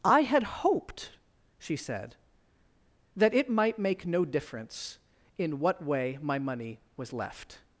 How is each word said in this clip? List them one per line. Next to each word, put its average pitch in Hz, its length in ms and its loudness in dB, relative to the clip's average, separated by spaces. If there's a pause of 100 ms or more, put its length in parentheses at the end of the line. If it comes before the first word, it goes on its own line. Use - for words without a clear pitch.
"I 240 180 8
had 262 220 4
hoped," - 680 0 (480)
she - 160 -4
said, 120 400 -8 (1000)
"that 220 180 4
it 247 160 2
might 220 280 2
make 196 280 -2
no 175 200 2
difference 123 760 -6 (380)
in 156 220 -4
what 175 240 0
way 135 380 -2
my 147 180 -2
money 120 400 -6 (180)
was 127 160 -10
left." - 480 -8 (180)